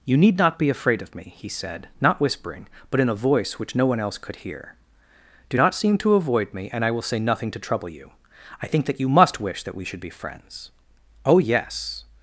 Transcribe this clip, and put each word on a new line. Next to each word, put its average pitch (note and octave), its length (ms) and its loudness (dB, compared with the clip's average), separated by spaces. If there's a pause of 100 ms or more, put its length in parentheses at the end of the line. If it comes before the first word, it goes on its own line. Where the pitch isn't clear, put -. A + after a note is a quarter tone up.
"You C3 140 2
need F#3 220 6
not E3 180 2
be D3 140 2
afraid A2+ 320 0
of - 100 -16
me," F2 240 -16
he G#2 120 -12
said, - 380 -10 (140)
not D3 180 2
whispering, F#2+ 480 -4 (220)
but C3 100 0
in C3 80 2
a A2+ 220 0
voice B2 300 0
which - 160 -8
no B2+ 100 2
one B2 140 0
else G#2 180 -4
could - 200 -12
hear. - 380 -14 (720)
"Do B2 120 0
not D3+ 180 4
seem G#3 220 2
to G#3 180 4
avoid B2 380 0
me, F#2+ 180 -10
and A#2 140 -2
I A2+ 60 2
will A#2 100 -2
say A2+ 180 -4
nothing A2+ 320 -2
to A2 80 -10
trouble G2+ 300 -4
you. C#2+ 220 -16 (520)
I - 40 -8
think D3+ 180 0
that C3+ 160 -4
you C3 80 0
must D#3+ 320 6
wish F#2+ 240 -6
that G2 100 -8
we F#2 80 -8
should F2+ 160 -10
be F2 100 -10
friends." - 600 -14 (540)
"Oh, D#3+ 140 6
yes." - 680 -2 (180)